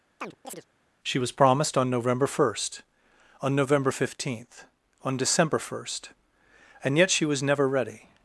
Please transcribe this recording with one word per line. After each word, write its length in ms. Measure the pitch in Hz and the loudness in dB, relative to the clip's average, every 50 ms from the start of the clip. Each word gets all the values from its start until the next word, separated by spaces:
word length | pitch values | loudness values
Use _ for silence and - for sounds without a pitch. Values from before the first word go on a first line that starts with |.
| _ _ _ _ 262 196 139 _ _ - - 165 - _ _ _ _ _ _ _ | _ _ _ _ -14 -14 -14 _ _ -14 -14 -14 -16 _ _ _ _ _ _ _
She 160 | _ - - | _ -4 -2
was 160 | 139 127 117 | -2 -2 -2
promised 460 | - - 139 131 127 143 156 - - 139 | 2 4 6 6 6 4 0 0 0 0
on 120 | 127 127 | 0 0
November 360 | 127 123 113 127 123 127 139 | -2 -2 0 -2 0 0 0
first, 560 | 131 - - 151 117 98 - - - - - _ _ _ _ _ _ _ _ _ _ _ _ | -2 2 0 0 0 0 -4 -8 -10 -10 -14 _ _ _ _ _ _ _ _ _ _ _ _
on 140 | - 135 139 | -4 -2 0
November 380 | 139 139 127 147 143 131 131 | 0 2 2 2 2 2 0
fifteenth, 720 | - - 135 117 - - - 147 120 113 123 _ - - - _ _ _ _ _ _ _ - | 0 0 -4 -4 -4 -8 -8 -8 -8 -10 -12 _ -20 -20 -20 _ _ _ _ _ _ _ -6
on 140 | 135 135 123 | -6 -4 -2
December 400 | 131 - - - 170 156 - 113 | -2 0 2 2 2 2 0 -4
first; 520 | - - 127 117 120 - - - - - - _ _ _ _ _ _ _ _ _ - - - - | -4 -6 -10 -12 -10 -10 -12 -14 -14 -18 -20 _ _ _ _ _ _ _ _ _ -20 -20 -20 -6
and 140 | - 131 139 | -4 0 4
yet 140 | 156 180 185 | 4 4 4
she 160 | - - 170 | 4 0 0
was 160 | 151 147 131 | 0 0 0
never 260 | 139 139 143 131 143 131 | 2 0 2 2 2 2
ready. 400 | 135 135 117 110 107 107 - _ _ _ | 2 0 -2 -2 -8 -16 -20 _ _ _